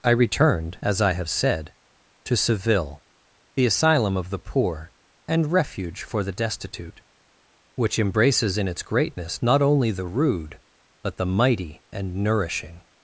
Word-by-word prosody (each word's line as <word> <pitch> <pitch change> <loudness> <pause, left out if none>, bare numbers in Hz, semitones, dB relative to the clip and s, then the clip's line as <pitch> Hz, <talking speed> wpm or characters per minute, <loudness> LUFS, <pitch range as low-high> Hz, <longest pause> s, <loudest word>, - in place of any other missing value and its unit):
I 120 - +3
returned, 120 - +3
as 105 0 0
I 100 -3 +4
have 90 -1 -5
said, 80 -1 0 0.5
to 125 - +1
Seville, 100 -10 +1 0.5
the 130 - +3
asylum 115 -3 +3
of 90 -1 -5
the 95 -1 -5
poor 80 -1 -3 0.4
and 160 -1 +1
refuge 100 - -1
for 105 -3 -3
the 100 - -5
destitute, 110 +2 -6 0.7
which 115 -3 0
embraces 110 0 +3
in 100 -2 0
its 90 - -5
greatness 85 -1 -2
not 130 +4 +4
only 140 -4 +4
the 95 -3 -5
rude 90 - -2 0.4
but - - -5
the 95 - -2
mighty 95 -5 +1
and 95 -2 -6
nourishing. 95 -5 -2
100 Hz, 145 wpm, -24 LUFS, 90-120 Hz, 0.7 s, I